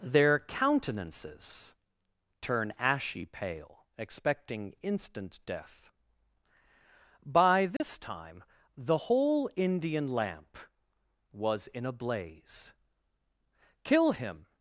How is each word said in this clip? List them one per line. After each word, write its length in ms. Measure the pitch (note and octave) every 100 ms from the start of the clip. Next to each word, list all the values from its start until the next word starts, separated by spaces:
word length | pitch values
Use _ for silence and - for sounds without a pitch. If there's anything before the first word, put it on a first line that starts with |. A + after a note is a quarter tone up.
Their 380 | D#3 C#3+ D3 D3
countenances 1400 | - - C4+ D4 - G#2+ E2+ - D#2 - - - - _ _ _ _ _ _ _
turn 320 | - A#2+ G#2+ -
ashy 460 | B2+ C#3 - - E2
pale, 580 | - F#2+ E2 C#2+ - _ -
expecting 760 | A2 - D3 C#3+ - A2+ G2+ -
instant 580 | G3 G#2 - - F#2+ -
death. 460 | - F2 - - - _ _ _ _ _ _ _ _ _ _ - _ _
By 440 | C#3+ D3 F3+ F#3 F#3+
this 320 | G#3 - -
time 440 | - F2 E2 F2 - _ _ -
the 200 | B2
whole 540 | D#3+ - B3 C#4+ D4+ C4 -
Indian 500 | F#3 F3+ E3 D#3 C#3
lamp 520 | B2 G#2 D#2 D2+ - - _ _ _ _ _ _
was 340 | G#2 A2 G#2+ -
in 180 | B2 B2+
a 60 |
blaze." 840 | A#2+ A#2+ A2+ E2+ D#2+ - - - _ _ _ _ _ _ _ _ _ _ _
Kill 280 | - D#4 D#4+
him 340 | F3+ A2+ D#2+ E2 _